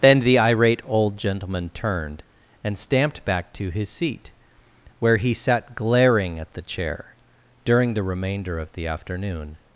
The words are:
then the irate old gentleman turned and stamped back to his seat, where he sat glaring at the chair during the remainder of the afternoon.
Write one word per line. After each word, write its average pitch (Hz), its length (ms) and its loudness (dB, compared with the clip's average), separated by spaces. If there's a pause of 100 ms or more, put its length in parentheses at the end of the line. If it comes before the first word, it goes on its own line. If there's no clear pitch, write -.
then 135 180 8
the 127 180 4
irate 113 480 4
old 107 320 0
gentleman 92 560 -4
turned 78 500 -4 (400)
and 104 140 -4
stamped 143 480 -2
back 90 280 -4
to 95 160 -6
his 101 200 -4
seat, - 420 -6 (680)
where 113 180 4
he 120 160 0
sat 120 400 -2
glaring 113 640 2
at 80 160 -10
the 85 80 -12
chair 82 440 -8 (600)
during 120 280 2
the 104 100 -2
remainder 92 560 -4
of 80 140 -10
the 80 140 -6
afternoon. 80 720 -6 (180)